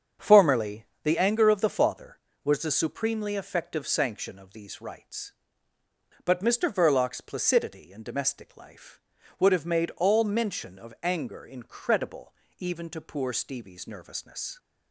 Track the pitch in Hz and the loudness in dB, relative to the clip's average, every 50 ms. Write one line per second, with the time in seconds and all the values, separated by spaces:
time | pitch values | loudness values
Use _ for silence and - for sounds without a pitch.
0 | _ _ _ _ - - 208 208 180 151 131 117 107 104 104 107 - _ _ _ | _ _ _ _ 6 10 10 10 10 8 4 2 0 -2 -6 -10 -14 _ _ _
1 | _ 151 170 160 185 202 220 214 220 214 214 190 - 202 - - 139 110 95 - | _ 0 2 2 2 2 4 4 4 4 4 4 2 -2 2 2 2 2 2 -4
2 | 73 - - _ _ _ _ _ _ 143 147 135 - 156 - - 160 151 - - | -16 -20 -20 _ _ _ _ _ _ 0 0 0 0 -2 -2 0 -2 -2 -2 -2
3 | - 226 226 220 214 208 208 202 185 - - 175 165 _ - 156 135 - - - | -2 -2 -2 -2 -4 -4 -4 -6 -6 -2 -4 -4 -4 _ -6 -6 -4 -2 0 0
4 | 143 123 107 - - 117 95 98 95 95 - 110 104 98 - - 110 110 87 - | 0 -2 -2 -8 -10 -12 -12 -14 -18 -16 -16 -14 -12 -12 -14 -10 -10 -10 -10 -12
5 | _ _ - - - - _ _ _ _ _ _ _ _ _ _ _ _ _ _ | _ _ -14 -14 -14 -14 _ _ _ _ _ _ _ _ _ _ _ _ _ _
6 | _ _ _ _ _ - 180 180 185 233 233 - - 294 196 - 175 156 139 131 | _ _ _ _ _ 0 0 2 2 0 0 0 -2 -2 2 4 4 4 4 4
7 | 127 127 - - _ - - 123 - - - 247 123 101 - 95 76 82 95 107 | 0 0 -4 -12 _ -8 -8 -4 -2 2 2 2 0 0 -10 -14 -20 -18 -16 -12
8 | 110 120 113 139 135 - - - - _ _ - - - - - - - - _ | -10 -6 -4 -2 -4 -4 -6 -8 -18 _ _ -20 -20 -20 -20 -20 -20 -20 -20 _
9 | _ _ _ _ _ - - _ 180 196 185 165 143 170 170 165 165 - - - | _ _ _ _ _ -20 -2 _ 4 4 4 4 0 0 0 0 0 -2 -2 0
10 | 175 196 214 226 226 208 202 226 233 208 - - - 98 92 95 101 117 117 _ | 2 4 4 4 2 2 0 0 -2 -2 -4 -6 -10 -12 -14 -14 -16 -16 -14 _
11 | - 175 185 170 139 110 98 82 71 90 135 127 110 _ - - - - 226 185 | -4 -4 -2 -2 -4 -6 -8 -12 -14 -12 -14 -14 -14 _ -18 -8 0 2 2 2
12 | 131 - - 73 64 - _ _ _ _ _ _ 180 180 175 156 170 160 - - | 2 -4 -8 -14 -16 -18 _ _ _ _ _ _ -6 -6 -4 -6 -8 -10 -10 -12
13 | 160 - - 143 131 127 117 - - - 135 123 107 98 90 90 - 113 107 92 | -12 -8 -4 -2 -2 -2 -2 -4 -6 -6 -10 -10 -10 -12 -16 -14 -12 -12 -12 -12
14 | 85 - - - - - - - - - - - _ _ _ _ _ _ | -14 -12 -12 -12 -12 -12 -12 -12 -10 -10 -12 -16 _ _ _ _ _ _